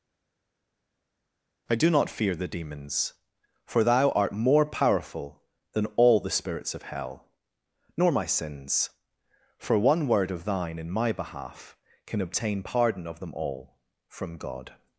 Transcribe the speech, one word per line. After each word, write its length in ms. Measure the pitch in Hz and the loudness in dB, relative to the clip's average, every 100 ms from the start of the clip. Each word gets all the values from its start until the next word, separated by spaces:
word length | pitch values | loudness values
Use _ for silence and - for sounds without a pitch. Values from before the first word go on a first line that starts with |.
| _ _ _ _ _ _ _ _ _ _ _ _ _ _ _ _ _ | _ _ _ _ _ _ _ _ _ _ _ _ _ _ _ _ _
I 60 | |
do 160 | 117 165 | 2 4
not 180 | 156 - | 4 2
fear 240 | - 104 | 0 0
the 140 | 85 90 | 0 -4
demons, 680 | 90 78 73 71 - - _ _ _ _ _ | -6 -8 -10 -6 -6 -6 _ _ _ _ _
for 180 | - 120 | 0 2
thou 280 | 110 123 139 | 4 4 4
art 200 | - 101 | 2 0
more 340 | 104 120 151 | 0 4 4
powerful 800 | 147 - 131 95 - 80 71 - _ _ _ | 2 2 2 2 -2 -8 -8 -12 _ _ _
than 140 | 107 104 - | -4 0 6
all 240 | 120 110 | 6 6
the 100 | 92 | 2
spirits 420 | - - 82 - | -4 -4 -6 -6
of 100 | 78 | -10
hell; 420 | - 71 65 67 _ _ _ _ _ _ _ - | -8 -8 -8 -10 _ _ _ _ _ _ _ 0
nor 120 | 175 | 2
my 160 | 127 | 2
sins, 680 | 87 - 78 71 67 - - _ _ _ _ _ _ _ | 0 -4 -4 -8 -4 -4 -4 _ _ _ _ _ _ _
for 200 | - 110 | 0 4
one 300 | 117 170 139 | 4 2 2
word 240 | 107 92 | 2 2
of 140 | 87 | -2
thine 340 | 90 95 85 82 | -2 -2 -2 -6
in 100 | 82 | -6
my 220 | 101 117 | -2 -2
behalf 640 | 107 80 76 64 - - _ _ _ | -2 -6 -8 -12 -14 -20 _ _ _
can 160 | - 107 | -6 -4
obtain 420 | 90 - 113 101 | -2 -2 -2 -4
pardon 460 | 92 123 117 95 82 | -2 0 2 0 -8
of 120 | 82 | -8
them 140 | 87 | -10
all 460 | - 76 65 73 _ _ _ _ | -6 -6 -6 -12 _ _ _ _
from 300 | - 92 82 | -10 -8 -6
God. 380 | 73 65 65 - _ | -8 -8 -12 -20 _